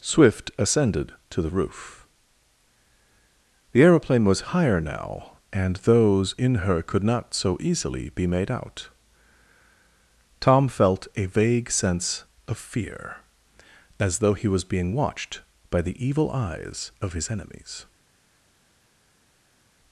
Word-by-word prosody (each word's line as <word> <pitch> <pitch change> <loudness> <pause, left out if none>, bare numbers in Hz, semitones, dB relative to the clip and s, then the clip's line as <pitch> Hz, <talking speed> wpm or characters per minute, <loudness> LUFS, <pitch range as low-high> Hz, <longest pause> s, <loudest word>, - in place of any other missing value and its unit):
Swift - - +5
ascended - - +1 0.2
to - - -3
the 80 - -4
roof. - - -6 1.6
The - - +8
aeroplane 150 -9 +6
was 95 -1 +4 0.2
higher 160 - +3
now, 80 -4 -9
and 95 -2 -2
those 100 -3 +4
in 125 0 +2
her 90 -5 0
could 100 +4 -2
not 115 +1 -1
so 90 -3 0
easily 160 - -3
be 90 - -4
made 90 +2 -1
out. - - -8 1.5
Tom 130 0 +5
felt 95 -4 +2
a 105 -4 -2
vague 115 +5 +1
sense 90 -4 0 0.2
of - - -5
fear, - - -9 0.8
as 95 -5 0
though 105 -1 +3
he 105 - -3
was 95 -2 0
being 90 -1 -3
watched - - -4 0.3
by 90 - +1
the 90 +9 -7
evil 150 +4 0
eyes 110 - -6
of 100 -3 -5
his 80 -2 -5
enemies. 105 -6 -11
100 Hz, 125 wpm, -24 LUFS, 90-120 Hz, 1.6 s, The